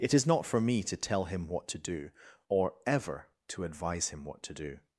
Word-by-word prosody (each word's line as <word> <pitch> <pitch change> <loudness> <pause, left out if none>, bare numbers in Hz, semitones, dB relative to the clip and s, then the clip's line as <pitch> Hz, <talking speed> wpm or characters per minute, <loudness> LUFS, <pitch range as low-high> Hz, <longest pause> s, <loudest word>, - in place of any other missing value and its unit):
It 145 - +5
is 140 - +8
not 165 0 +5
for 120 - +4
me 115 -1 +4
to 95 - -2
tell 95 -4 +1
him 90 -1 -4
what - - -4
to - - -3
do, 75 -2 -5 0.4
or 95 -2 +4
ever - - +1 0.2
to 95 - -5
advise 85 +1 -1
him 75 -1 -9
what 75 -1 -11
to - - -7
do. 75 -2 -9
90 Hz, 230 wpm, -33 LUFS, 75-105 Hz, 0.4 s, is